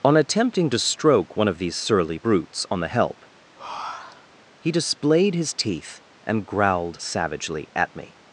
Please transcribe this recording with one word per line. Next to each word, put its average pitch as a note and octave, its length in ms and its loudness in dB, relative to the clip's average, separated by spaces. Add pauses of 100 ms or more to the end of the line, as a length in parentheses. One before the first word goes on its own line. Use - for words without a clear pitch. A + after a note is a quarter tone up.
On D3+ 140 6
attempting F#3+ 540 0
to A#2 80 0
stroke - 560 2
one G#2+ 120 2
of E2+ 120 0
these F2 160 -4
surly E2 420 0
brutes E2+ 580 -2
on F#2+ 100 -2
the E2 60 -2
help, - 380 0 (1300)
he D#3+ 120 -2
displayed E3 640 2
his E3 180 -2
teeth - 480 -6 (240)
and G#2 200 -2
growled F#2 560 0
savagely D#2+ 760 -6
at E2+ 200 -2
me. - 240 -16 (140)